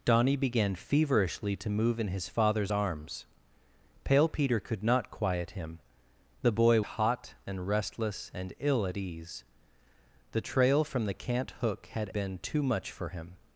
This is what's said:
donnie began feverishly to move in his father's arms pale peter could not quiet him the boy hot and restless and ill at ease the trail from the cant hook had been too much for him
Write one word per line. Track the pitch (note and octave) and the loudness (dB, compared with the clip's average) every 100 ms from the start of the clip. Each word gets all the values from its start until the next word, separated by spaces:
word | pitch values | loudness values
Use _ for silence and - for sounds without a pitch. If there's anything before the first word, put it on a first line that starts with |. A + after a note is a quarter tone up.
donnie | - A#2 B2 | 4 4 4
began | C#3 C3 A#2 G#2 | 2 0 2 2
feverishly | F#2+ - D3 D3+ B2 F#2 - G#2 G2 | 0 0 2 4 4 2 -2 -4 -2
to | G#2+ | -2
move | G#2 A#2 A2+ | 2 0 0
in | G#2 | -2
his | F#2+ - | -4 -4
father's | - G#2+ G#2+ G2 | 2 2 2 0
arms | G#2 G2+ D#2 D2+ - - _ _ _ _ _ _ - | 0 0 -2 -8 -14 -16 _ _ _ _ _ _ -12
pale | - C#3 D#3+ | 2 4 4
peter | - C3+ A2+ | 2 2 0
could | - G#2 | 0 -2
not | G#2+ B2 - | 2 0 -2
quiet | - G2 F2+ F2 | -4 0 0 -4
him | - D#2+ E2 _ _ _ _ _ _ | -6 -8 -10 _ _ _ _ _ _
the | A#2+ | 0
boy | G#2+ A#2 A#2 | 4 4 4
hot | G#2 - A2 B2 - - - | 2 0 0 0 -8 -16 -8
and | F#2+ F#2 | -6 0
restless | G#2 G2+ - A2 - - | 0 -2 -4 -4 -4 -10
and | F#2+ F#2 - | -8 -8 -4
ill | D3 C3 F#2+ | 0 0 0
at | F#2 | -2
ease | F#2+ E2 E2 - _ _ _ _ _ _ _ - _ | -6 -8 -10 -14 _ _ _ _ _ _ _ -20 _
the | A#2 | -4
trail | - - B2+ C#3+ | -2 2 4 4
from | D3+ B2+ G#2 | 2 -2 -2
the | |
cant | F#2+ - B2 C3 - | -4 -2 -2 -4 -2
hook | A#2 F#2+ - | -2 -2 -6
had | A2+ G#2 | -6 -4
been | G#2 G2 F#2 | -2 -4 -6
too | - D3+ | -4 -2
much | C#3 G2+ - | 0 -2 -4
for | - E2+ | -8 -6
him | E2+ E2+ F#2 - | -6 -10 -16 -20